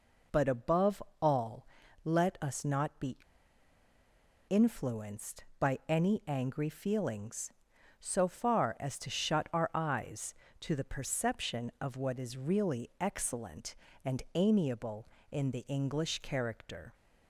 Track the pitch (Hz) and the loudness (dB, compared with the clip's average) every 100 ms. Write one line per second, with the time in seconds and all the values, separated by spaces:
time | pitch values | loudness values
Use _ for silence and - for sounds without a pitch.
0 | _ _ _ 151 135 123 - 170 202 202 | _ _ _ 2 2 0 2 4 4 2
1 | - _ 156 135 117 117 - - - - | -12 _ 4 4 0 -10 -18 -20 -20 -8
2 | 156 165 180 - 143 - 143 139 147 - | 2 4 4 2 -4 -2 0 0 0 -4
3 | 135 120 - _ _ _ _ _ _ _ | -8 -8 -18 _ _ _ _ _ _ _
4 | _ _ _ _ _ 196 233 - 131 110 | _ _ _ _ _ 6 6 4 -4 -4
5 | 104 104 - - - - 143 131 - 160 | -8 -10 -12 -14 -20 0 0 0 0 2
6 | 180 214 - 139 131 139 151 - 196 214 | 4 2 0 -2 -2 -2 -4 -4 -2 0
7 | 160 104 101 - - _ _ _ - _ | 0 -4 -8 -10 -10 _ _ _ -20 _
8 | - - 180 - 240 220 123 - 139 - | -2 2 2 2 2 4 2 0 -6 -6
9 | 135 - - 156 - 170 165 - 160 127 | -6 -4 0 0 2 0 0 0 0 -2
10 | - - - - - - - 143 - - | -4 -10 -12 -12 -20 -16 -4 -4 -2 -6
11 | 131 - 233 254 - 117 120 _ 139 127 | -4 0 0 -2 -6 -4 -6 _ -6 -2
12 | 135 127 123 131 135 202 196 120 120 _ | -4 -2 -6 -6 0 2 2 -2 -6 _
13 | 190 - - 120 101 78 - - - - | -4 -2 -4 -4 -8 -12 -14 -16 -20 -8
14 | 135 131 - 165 202 214 147 117 117 107 | -4 -4 -2 2 4 4 2 -2 -6 -10
15 | - - - 147 139 123 - 139 139 143 | -14 -20 -8 -2 -2 -2 -4 -2 0 0
16 | 165 - - 135 120 110 - - - - | -2 -4 -4 -2 -2 -6 -12 -14 -14 -20
17 | _ _ | _ _